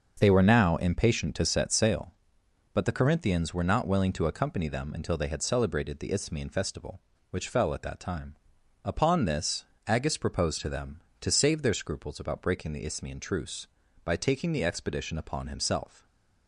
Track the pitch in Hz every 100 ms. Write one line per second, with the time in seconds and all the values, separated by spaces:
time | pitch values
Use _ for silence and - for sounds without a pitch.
0 | _ - 104 95 95 120 92 82 87 85
1 | 117 - 78 - 85 - - - 110 95
2 | - _ _ _ _ _ _ 107 98 -
3 | 131 165 110 87 82 87 87 113 - 98
4 | 95 - 82 - 143 - 78 67 71 82
5 | 82 80 73 76 - 123 107 76 71 71
6 | - 101 - 78 71 - 95 - - 92
7 | _ _ _ 92 - 127 92 69 - -
8 | - 85 71 - _ _ _ _ 101 -
9 | 156 175 95 76 - - _ _ - 113
10 | 151 - 110 - 85 - 78 69 69 71
11 | _ _ - - 143 156 139 95 - 78
12 | - - - 71 90 90 80 73 65 -
13 | 69 67 - 92 64 - - _ _ _
14 | - 87 - 135 170 151 85 - - 73
15 | - 80 - 71 65 71 - 90 - -
16 | _ _ _ _